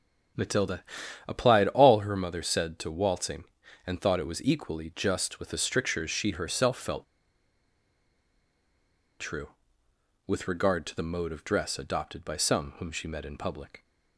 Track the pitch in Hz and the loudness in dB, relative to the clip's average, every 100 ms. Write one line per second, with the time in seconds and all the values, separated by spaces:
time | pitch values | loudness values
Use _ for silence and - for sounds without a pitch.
0 | _ _ _ - 98 107 95 90 - - | _ _ _ -6 0 2 0 -4 -10 -14
1 | - - - - 123 107 98 123 139 107 | -12 -14 -10 2 6 8 6 8 10 10
2 | 101 98 87 87 - 98 82 80 82 80 | 4 -2 -2 -4 -2 0 -2 -6 -8 0
3 | 98 90 - - - _ - - - 90 | 0 0 -4 -8 -12 _ -20 -14 -6 0
4 | 101 90 82 82 127 156 - 80 80 - | 2 2 0 -2 0 -2 -2 -8 -8 -2
5 | 104 92 - - - 80 - 127 - - | 0 0 -4 -6 -8 -4 0 0 0 -4
6 | 80 - 104 92 82 - 127 - - 73 | -4 -2 -2 -2 -6 0 0 0 -6 -6
7 | - _ _ _ _ _ _ _ _ _ | -8 _ _ _ _ _ _ _ _ _
8 | _ _ _ _ _ _ _ _ _ _ | _ _ _ _ _ _ _ _ _ _
9 | _ _ - 76 73 _ _ _ _ _ | _ _ -10 -10 -10 _ _ _ _ _
10 | _ _ - 95 - 85 98 87 73 - | _ _ -6 -4 -2 0 2 0 -4 -6
11 | 82 87 82 78 - 101 82 - 76 80 | -4 -4 -4 -8 0 0 0 -8 -4 -4
12 | 78 80 - 76 - 107 71 - 87 76 | -4 -12 -10 -4 0 0 -2 -10 -10 -8
13 | 82 78 73 73 95 73 69 - _ _ | -8 -8 -10 -8 -8 -8 -16 -20 _ _
14 | _ | _